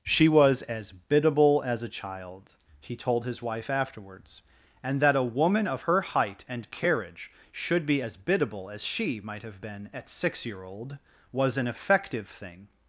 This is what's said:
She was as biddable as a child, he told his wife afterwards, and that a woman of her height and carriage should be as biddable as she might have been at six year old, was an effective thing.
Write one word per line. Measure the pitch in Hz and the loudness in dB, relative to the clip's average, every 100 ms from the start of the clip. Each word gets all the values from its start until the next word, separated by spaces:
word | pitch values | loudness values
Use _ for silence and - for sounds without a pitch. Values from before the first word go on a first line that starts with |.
She | - - 160 | -2 4 6
was | 156 139 131 | 8 6 4
as | - 113 107 | -4 -8 -8
biddable | 90 _ 147 156 143 147 143 | -16 _ 4 4 6 6 6
as | 131 117 | 2 -4
a | 117 | -4
child, | - 98 95 92 95 - _ _ - | -8 -8 -8 -10 -14 -18 _ _ -20
he | - | -12
told | 120 - 120 | -6 0 0
his | 120 117 | 0 -6
wife | 117 113 113 | -6 -6 -2
afterwards, | 135 131 - 98 92 - - _ _ _ _ | -2 -2 -6 -16 -18 -18 -18 _ _ _ _
and | 127 139 | -4 4
that | 143 | 4
a | 139 | 4
woman | 123 117 165 208 196 | 0 2 2 2 0
of | 135 | -2
her | - 180 | 0 0
height | 180 143 110 98 - | 2 0 0 -4 -10
and | 123 110 | -10 -10
carriage | - 175 139 87 87 - - - | -2 0 0 -2 -14 -20 -20 -18
should | - - 170 | -10 -2 0
be | 147 143 | 2 -2
as | 117 - | -2 -6
biddable | - 190 127 104 95 | -2 2 0 -2 -10
as | 104 | -8
she | - - 214 110 | -6 -2 -2 -4
might | 104 104 | -8 -10
have | 113 98 | -12 -12
been | 110 101 101 | -12 -10 -12
at | - - | -12 -10
six | - 175 - | -2 -2 -2
year | 120 95 | -8 -8
old, | 92 101 127 139 _ _ _ | -12 -12 -12 -12 _ _ _
was | 123 135 131 | 0 2 2
an | 123 | -2
effective | 113 - 196 - 120 98 | -4 2 2 2 -8 -8
thing. | - 95 87 104 _ | -14 -14 -14 -20 _